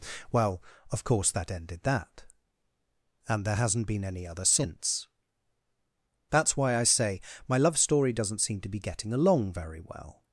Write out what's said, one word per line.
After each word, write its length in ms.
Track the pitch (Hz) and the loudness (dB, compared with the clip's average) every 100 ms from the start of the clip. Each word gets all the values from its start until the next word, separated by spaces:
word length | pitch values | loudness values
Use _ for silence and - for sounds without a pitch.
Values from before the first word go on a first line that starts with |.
| - - - | -12 -14 -2
Well, 300 | 120 110 90 - - - | 2 2 0 -12 -20 -8
of 120 | - | -6
course, 280 | - 113 92 | 2 2 2
that 200 | 101 - | -2 -4
ended 320 | 92 82 85 | -8 -8 -4
that. 420 | 135 131 - - - _ _ _ _ _ _ _ _ _ - | 0 -2 -4 -20 -20 _ _ _ _ _ _ _ _ _ -2
And 180 | 110 | -2
there 120 | 101 104 | 0 2
hasn't 300 | 120 117 107 | 2 0 -2
been 180 | 104 | -4
any 220 | 95 90 87 | -4 -6 -8
other 180 | 85 | -2
since. 640 | 95 - 117 - - - - _ _ _ _ _ _ _ _ _ _ _ _ | 2 2 0 -2 -4 -4 -8 _ _ _ _ _ _ _ _ _ _ _ _
That's 260 | 147 156 - | 2 2 0
why 180 | 131 | 2
I 80 | 120 | 2
say 380 | 120 - 110 95 - - - | 2 2 0 -2 -10 -16 0
my 100 | 127 | 4
love 200 | 151 160 | 4 4
story 360 | - 147 135 | 2 4 2
doesn't 260 | 117 101 107 | 0 -4 -2
seem 220 | - 101 | -2 -4
to 80 | 98 | -4
be 100 | 104 | -6
getting 340 | 98 - 107 | -6 -6 -4
along 400 | 123 180 165 98 | 2 4 4 2
very 280 | 90 82 80 | -4 -8 -12
well. 420 | 87 73 71 - _ | -14 -14 -14 -20 _